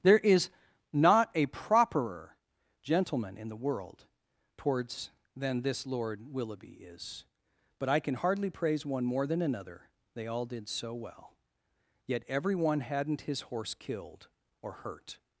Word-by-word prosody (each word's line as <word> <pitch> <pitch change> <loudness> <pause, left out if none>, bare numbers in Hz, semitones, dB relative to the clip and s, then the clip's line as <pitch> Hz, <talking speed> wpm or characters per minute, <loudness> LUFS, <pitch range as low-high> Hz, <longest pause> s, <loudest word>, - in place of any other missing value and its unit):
There 195 +4 +11
is 190 -4 +6 0.4
not 175 +10 +8
a 155 -2 +5
properer 150 - +2 0.4
gentleman 135 - 0
in 110 +1 -9
the 110 - -8
world 115 -6 -5 0.5
towards 125 -4 -2 0.2
than 130 -2 -2
this 135 0 -2
lord 120 0 -5
Willoughby 110 -6 -7
is; 85 -1 -11 0.5
but 135 - -3
I 140 +3 +5
can 145 -3 -2
hardly 195 +6 +1
praise 155 -4 -1
one 135 -3 -1
more 130 +3 +1
than 165 +4 0
another, 95 - -4 0.2
they 115 -1 -7
all 120 +2 -3
did 120 -3 -9
so 115 +1 -4
well; 120 -1 -12 0.7
yet 120 -2 -2
every 155 +10 0
one 155 -4 +2
hadn't 140 +2 -2
his 145 -3 -3
horse 115 -4 -5
killed - - -10 0.3
or - - -9
hurt. - - -11
135 Hz, 150 wpm, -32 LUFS, 115-155 Hz, 0.7 s, There